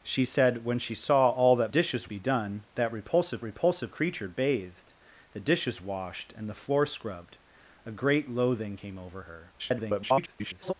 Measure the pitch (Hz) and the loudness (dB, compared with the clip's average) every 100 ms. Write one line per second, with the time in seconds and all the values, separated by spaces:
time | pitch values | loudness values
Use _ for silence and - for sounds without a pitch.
0 | - - 127 - 127 120 117 120 - 110 | -2 0 2 4 4 4 -2 -2 -2 -6
1 | - 139 127 127 127 123 110 143 170 120 | 2 6 6 6 6 6 4 2 2 -2
2 | - 101 127 127 104 104 - - 117 110 | -6 -6 0 0 -2 -8 -8 -2 -2 -2
3 | - 170 170 110 113 - 175 175 117 - | 0 0 2 -6 -8 2 2 2 -8 -2
4 | 170 - 98 87 135 123 90 90 _ _ | -2 -2 -6 -2 0 0 -4 -16 _ _
5 | - - _ 107 101 170 - - 95 95 | -20 -20 _ -6 0 0 0 -6 -6 -6
6 | 90 - - - 107 101 - 143 143 - | -6 -10 -14 -10 -10 -10 0 2 2 -2
7 | 110 87 87 - _ _ - _ - 104 | -8 -10 -14 -20 _ _ -20 _ -14 -2
8 | 135 147 143 120 123 117 104 98 101 95 | 2 2 0 0 2 2 -4 -8 -10 -12
9 | 92 92 90 82 85 _ - 120 107 104 | -12 -14 -14 -18 -20 _ -4 -4 0 -2
10 | 101 135 - - - - 539 | 2 2 2 -10 -10 -8 -6